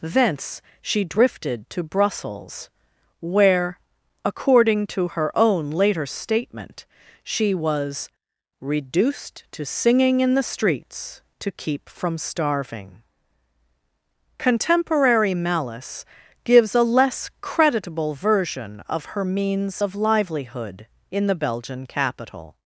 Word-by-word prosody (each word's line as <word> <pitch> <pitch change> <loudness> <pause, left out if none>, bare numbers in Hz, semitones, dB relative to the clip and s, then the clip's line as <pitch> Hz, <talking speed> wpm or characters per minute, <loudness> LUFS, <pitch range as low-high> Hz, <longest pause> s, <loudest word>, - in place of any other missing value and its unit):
Thence 165 - 0 0.2
she 210 - 0
drifted 175 - 0
to 175 - -5
Brussels, 170 - -3 0.5
where, 180 0 +3 0.5
according 225 -6 +4
to 180 -2 -2
her 155 -2 -3
own 195 -10 +3
later 170 -2 +1
statement, 225 - -5 0.4
she 210 -3 0
was 150 -5 -3 0.5
"reduced 150 - -2
to - - -8
singing 255 +2 +3
in 255 0 +3
the 270 +1 +3
streets - - -3 0.2
to 200 - -5
keep 150 -4 -6
from 170 -2 -4
starving." 125 - -4 1.4
Contemporary 250 - +3
malice 160 -9 -4 0.4
gives 240 -3 +7
a 240 - +5
less 250 +3 +2
creditable 180 - +1
version 145 - -1
of 160 -2 -6
her 200 - -2
means 195 +1 -2
of 200 -1 -2
livelihood 140 - -2 0.2
in 200 +1 -1
the 195 - +2
Belgian 130 -3 -5
capital. 120 - -5
185 Hz, 105 wpm, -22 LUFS, 145-220 Hz, 1.4 s, gives